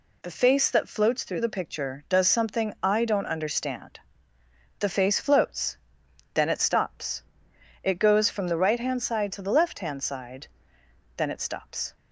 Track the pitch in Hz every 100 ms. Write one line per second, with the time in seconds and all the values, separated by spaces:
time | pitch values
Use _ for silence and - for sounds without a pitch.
0 | _ _ 180 - 247 277 - 233 - -
1 | 214 254 - 240 226 202 165 - 139 135
2 | - 185 180 - 226 233 220 - 190 214
3 | 233 208 196 160 151 - 143 120 - -
4 | _ _ _ _ _ _ _ _ 202 -
5 | 190 - - 277 - - - - _ _
6 | _ - _ - 151 - - 185 160 -
7 | - - _ _ _ _ - - 190 180
8 | 214 208 214 - 180 165 185 233 247 254
9 | - 226 208 - 190 254 330 - 165 139
10 | - 131 123 131 - _ _ _ _ _
11 | _ - 147 - - - - - - _
12 | _